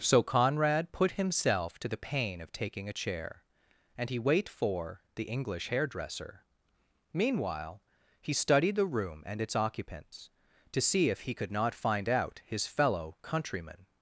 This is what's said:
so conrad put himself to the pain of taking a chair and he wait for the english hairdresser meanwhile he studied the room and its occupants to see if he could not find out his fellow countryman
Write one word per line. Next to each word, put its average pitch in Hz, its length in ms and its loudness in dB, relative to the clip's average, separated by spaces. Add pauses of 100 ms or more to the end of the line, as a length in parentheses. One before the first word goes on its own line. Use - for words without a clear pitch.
so - 200 8
conrad 151 680 2
put 185 200 2
himself 120 640 0
to - 100 -6
the 110 80 -2
pain 107 460 -4
of 82 100 -12
taking 101 380 -4
a 104 40 -6
chair - 520 -6 (540)
and 120 100 -2
he 120 100 -4
wait 147 300 2
for 90 540 -2 (140)
the 110 80 -4
english 110 440 -4
hairdresser - 800 -6 (680)
meanwhile 104 680 -2 (400)
he 151 100 -4
studied 156 440 4
the 202 100 2
room 98 400 -4
and 107 160 -4
its - 140 -4
occupants - 720 -4 (420)
to 135 80 0
see 170 300 4
if 95 120 0
he 127 120 -6
could 98 160 -4
not 107 240 0
find 104 340 0
out 113 380 0
his - 220 -4
fellow 92 560 0
countryman 90 640 -6 (140)